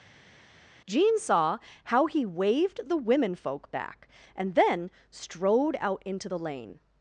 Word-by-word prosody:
Jean 380 Hz, -, +4 dB
saw 165 Hz, -, +2 dB, 0.3 s
how 250 Hz, +7 st, +4 dB
he' 305 Hz, -7 st, -1 dB
waved 255 Hz, -, 0 dB
the 340 Hz, -, +2 dB
womenfolk 220 Hz, -, -1 dB
back, -, -, -9 dB, 0.3 s
and 190 Hz, -1 st, -4 dB
then 175 Hz, 0 st, +3 dB, 0.2 s
strode 235 Hz, -, 0 dB
out 195 Hz, -1 st, -2 dB
into 195 Hz, +1 st, -6 dB
the 185 Hz, -3 st, -5 dB
lane. 130 Hz, -, -9 dB
200 Hz, 130 wpm, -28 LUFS, 180-285 Hz, 0.3 s, Jean